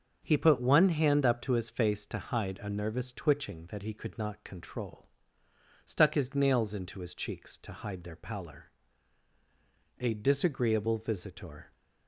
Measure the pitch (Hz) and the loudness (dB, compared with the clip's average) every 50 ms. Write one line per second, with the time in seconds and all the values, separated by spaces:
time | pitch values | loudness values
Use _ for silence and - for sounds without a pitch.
0 | _ _ _ _ _ - - 143 - 160 143 - 123 123 139 156 190 190 165 151 | _ _ _ _ _ 0 0 6 6 6 6 6 4 4 6 6 6 4 4 2
1 | 160 147 147 147 135 123 120 123 - - 127 117 113 - - - 117 107 104 - | 2 4 4 4 4 2 2 2 0 0 0 0 0 -2 0 2 2 2 2 0
2 | - _ - 101 - - 127 117 104 95 95 - 101 101 101 104 104 107 110 127 | -4 _ -6 -8 -4 -2 -2 -2 -2 -2 -4 -6 -4 -4 -2 -2 -2 -2 -2 -2
3 | 123 - - - - 151 143 - - - 87 80 82 85 - 101 98 110 104 - | -4 -4 -8 0 2 2 2 2 0 -8 -8 -10 -10 -8 -8 -6 -6 -6 -8 -6
4 | - 104 - - 107 107 101 _ _ - 101 87 - - - 120 104 92 - - | -8 -8 -4 -4 -4 -4 -4 _ _ -12 -10 -10 -10 -8 -8 -8 -8 -8 -10 -16
5 | - _ _ _ _ _ _ _ _ _ _ _ _ _ _ _ _ - - - | -20 _ _ _ _ _ _ _ _ _ _ _ _ _ _ _ _ -10 4 4
6 | 160 151 - 151 131 127 - 143 139 139 135 123 113 101 104 98 92 - - 98 | 4 4 4 0 -2 0 0 2 4 4 4 4 2 0 -2 -4 -6 -6 -6 -8
7 | 90 85 - - - - 95 82 - - - - - - 92 - - 107 98 90 | -8 -8 -6 -6 -6 -6 -6 -8 -10 -14 -14 -12 -12 -12 -12 -8 -6 -6 -6 -6
8 | 85 87 82 - - - 113 101 90 80 73 73 - _ _ _ _ _ _ _ | -8 -10 -12 -12 -8 -6 -6 -6 -6 -8 -12 -16 -20 _ _ _ _ _ _ _
9 | _ _ _ _ _ _ _ _ _ _ _ _ _ _ _ _ _ _ _ _ | _ _ _ _ _ _ _ _ _ _ _ _ _ _ _ _ _ _ _ _
10 | 120 120 110 107 104 135 143 - - 165 135 - 123 113 110 107 104 113 113 110 | -2 -2 -2 2 2 2 2 4 2 0 2 2 2 2 2 2 2 0 0 0
11 | - - 107 92 - 95 - - - 80 76 76 - - _ _ _ _ _ _ | 0 -2 -4 -2 -4 -10 -10 -10 -12 -12 -12 -14 -16 -18 _ _ _ _ _ _
12 | _ | _